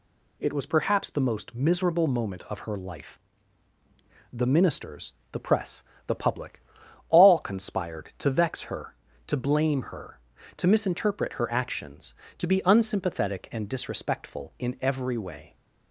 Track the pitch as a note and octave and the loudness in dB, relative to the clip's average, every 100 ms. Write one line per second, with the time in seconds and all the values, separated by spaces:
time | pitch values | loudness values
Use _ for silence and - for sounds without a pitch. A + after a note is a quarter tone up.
0 | _ _ _ _ D3 C#3+ - D#3+ - G3+ | _ _ _ _ -2 -2 0 0 2 0
1 | - - C3 G#2+ - A#2 C#3+ F3 F3+ E3 | 0 0 0 0 -4 -2 2 2 2 0
2 | D#3+ B2 A2 F2+ - G#2+ - G2+ F#2 E2+ | 0 0 -2 -6 -8 -8 -4 -6 -6 -10
3 | - - _ _ _ _ _ _ _ _ | -12 -20 _ _ _ _ _ _ _ _
4 | _ - _ A#2+ B2 D3 F#3 - E2 D2+ | _ -20 _ -4 2 4 2 0 -8 -12
5 | - _ _ - - C3+ - - _ _ | -14 _ _ -10 0 0 2 -8 _ _
6 | - A#2 - F2+ D#2 - _ - - - | -6 0 0 -2 -12 -14 _ -20 -20 -20
7 | _ E3 G3 E3+ - G2 - F#2+ E2+ E2 | _ 8 8 8 0 -4 -2 -4 -6 -10
8 | - _ C#3 C3+ E3+ - - D#2+ D2+ _ | -14 _ 0 2 0 -2 -6 -8 -10 _
9 | _ _ - C3+ C3+ D3+ D#3 C#3+ - F2 | _ _ -6 -4 0 2 2 0 -4 -12
10 | - - _ _ - - F3 G#3+ G3 F3 | -14 -18 _ _ -20 -2 2 4 2 0
11 | G#3 G3+ - - A#2 A#2+ B2 - D2 C#2+ | -2 -2 -4 -2 -2 -2 -2 -8 -10 -12
12 | - - - - D#3+ F#3+ F#3 A3 G#3+ G3+ | -14 -14 -20 -4 0 2 6 6 4 0
13 | F3 - G2+ G2 - A2+ G#2 C3 - G#2+ | -2 -2 -2 -2 -6 -6 -4 -4 -2 -4
14 | - C3+ - D2 C#2+ _ A#2+ B2 C3 C3 | -2 -4 -4 -12 -12 _ -6 -2 -2 -2
15 | B2+ A#2+ F#2 D2 D#2 _ _ _ _ | -4 -4 -6 -10 -16 _ _ _ _